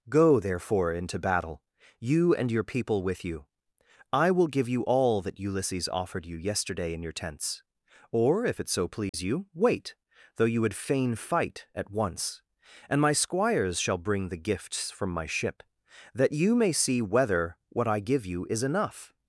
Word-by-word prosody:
Go, 155 +1 +7
therefore, 90 -3 -1
into 85 0 -5
battle, 85 -6 -1 0.4
you 160 +8 +4
and 120 0 0
your 115 -1 +1
people 110 -6 -2
with 95 -1 -3
you. 80 -5 -7 0.7
I 165 +4 +5
will 180 -2 +4
give 135 -4 0
you 125 -1 0
all 125 -4 +3
that - - -8
Ulysses 95 -3 -3
offered 90 -2 -5
you 85 -1 -10
yesterday 90 -2 -2
in 85 - -9
your 80 -1 -7
tents: - - -5 0.5
or 115 0 +3
if - - -2
it - - -6
so 85 - +1
please 95 -6 -5
you, 140 - -2
wait, 245 - +1 0.4
though 115 - +4
you 115 0 +1
would 110 -3 +1
fain 130 +1 0
fight - - -2
at 100 - -7
once, 105 -3 -3 0.5
and 140 +2 +2
my 150 0 +6
squires 175 - +2
shall 95 - +1
bring 95 +1 -2
the 95 - -7
gifts 80 - -3
from 100 - -5
my 85 -2 -4
ship, - - -3 0.5
that - - +3
you 180 +10 +3
may 220 -7 +4
see 130 -4 +3
whether 90 -6 +1
what 120 -1 -1
I 105 -1 +1
give 130 +4 0
you 90 0 -6
is 110 +2 -1
enough." 135 +2 -2
105 Hz, 180 wpm, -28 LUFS, 90-135 Hz, 0.7 s, Go